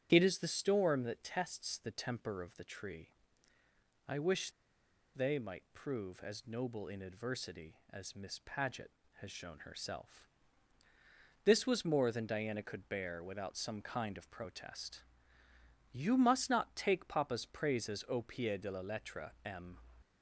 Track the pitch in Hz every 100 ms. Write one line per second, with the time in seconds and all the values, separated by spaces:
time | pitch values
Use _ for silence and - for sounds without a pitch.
0 | _ 170 185 175 - - - 202 180 139
1 | 120 - - - 175 - - - 113 -
2 | - 117 110 98 87 - - - 101 82
3 | 80 _ _ _ _ _ _ _ _ _
4 | - 139 165 190 - _ _ _ _ _
5 | _ 135 131 147 107 87 _ - 147 127
6 | 95 90 - 107 117 113 127 113 90 98
7 | 92 92 120 127 - 90 80 - _ 101
8 | 95 101 98 - - - 135 - - _
9 | _ - 98 - 90 76 - - - 87
10 | - - - _ _ _ _ _ - _
11 | - - - _ - 220 - 220 170 151
12 | 120 113 110 107 110 107 - 104 - 101
13 | 92 85 90 98 95 - - 107 - 127
14 | 107 92 - - 113 - - - - -
15 | - - _ - - - - _ _ 120
16 | 165 254 240 254 - 233 - - - 185
17 | - 156 143 117 - - 151 123 107 104
18 | - 127 113 - 117 101 101 95 95 107
19 | - 85 76 - 107 92 90 90 - -
20 | - _